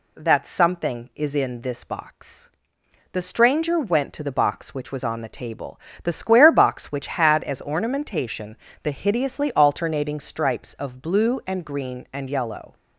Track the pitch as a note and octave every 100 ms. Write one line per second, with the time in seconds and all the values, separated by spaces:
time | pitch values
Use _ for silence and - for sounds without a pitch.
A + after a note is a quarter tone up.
0 | _ - D#3 C#3+ - - F3 F3+ D3 A#2+
1 | B2+ - D3 C#3+ C3 A#2+ B2 A#2+ - G2
2 | - _ - - - _ _ _ _ _
3 | _ F#3 - - A#3+ D4+ E4 E4+ A#3+ D#3+
4 | C#3 - C#3+ B2+ A2 - - C3+ - C3+
5 | B2+ A#2 A2+ - A#2+ A2 D2 - - -
6 | - E3 - A3+ D4+ A3 B2 - - C#3+
7 | - - D#3+ D3+ - C#3 - D#3 A3+ C#4
8 | D4 F3+ A#2+ - G#2+ A2 - - D3+ C#3
9 | G3+ A3+ C4 - D4 D#3 D3 - E3 D3+
10 | D3+ D3 - - D3 B2 - - C#3 B2+
11 | D#3+ G3 A3+ C4 - F#3 D#3+ C#3+ C3 B2+
12 | - C3+ C3 C3+ A#2+ F#2+ - _ _